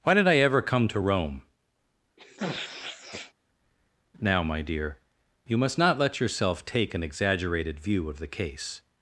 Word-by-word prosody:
why 175 Hz, +4 st, +6 dB
did 205 Hz, -2 st, +6 dB
I 170 Hz, -4 st, +8 dB
ever 135 Hz, -1 st, +6 dB
come 125 Hz, -3 st, +2 dB
to 110 Hz, -1 st, -3 dB
Rome?" 90 Hz, -9 st, 0 dB, 2.8 s
"Now, 95 Hz, -4 st, +3 dB
my 80 Hz, -1 st, -3 dB
dear, 75 Hz, -2 st, -5 dB, 0.5 s
you 115 Hz, -, -1 dB
must 135 Hz, +4 st, +1 dB
not 170 Hz, -3 st, +5 dB
let 140 Hz, -2 st, +1 dB
yourself 95 Hz, -6 st, -1 dB
take -, -, -1 dB
an 85 Hz, -, -3 dB
exaggerated 85 Hz, -2 st, -1 dB
view 90 Hz, -2 st, -2 dB
of 75 Hz, -, -10 dB
the 80 Hz, -, -9 dB
case. -, -, -7 dB
95 Hz, 145 wpm, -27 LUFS, 80-130 Hz, 2.8 s, I